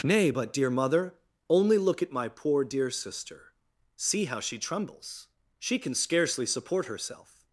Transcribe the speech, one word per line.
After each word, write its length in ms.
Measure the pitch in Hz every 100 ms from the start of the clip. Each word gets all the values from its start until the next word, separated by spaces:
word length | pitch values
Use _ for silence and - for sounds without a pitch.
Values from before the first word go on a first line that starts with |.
"Nay, 280 | 135 214 175
but, 240 | 123 113
dear 180 | 139 131
mother, 440 | 127 131 160 185 - _ _ _
only 280 | 170 208 214
look 240 | 190 165
at 120 | 180
my 160 | 131 117
poor 340 | - 151 143
dear 280 | 131 135 131
sister! 640 | - 98 - - 78 - _ _ _ _ -
See 280 | - 214
how 140 | 170 117
she 200 | - 113
trembles! 680 | - 180 202 - - - - _ _ _
She 200 | - 247
can 160 | 156
scarcely 520 | 123 - 170 165 - 120
support 400 | 123 - 185 -
herself. 580 | 104 - 78 - _ _